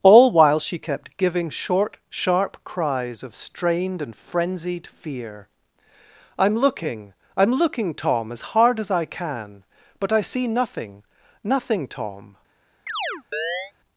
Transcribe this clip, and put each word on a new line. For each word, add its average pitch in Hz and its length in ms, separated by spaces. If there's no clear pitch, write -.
All 226 280
while 156 280
she 160 200
kept - 380
giving 175 320
short, 196 480
sharp - 540
cries 127 600
of 120 120
strained 175 640
and 120 140
frenzied 175 720
fear. 113 600
"I'm 208 200
looking! 131 560
I'm 202 160
looking, 262 400
Tom, 117 380
as 117 100
hard 226 380
as 208 100
I 170 160
can, 110 580
but 196 120
I 220 100
see 254 260
nothing 139 560
nothing, 208 440
Tom! 104 500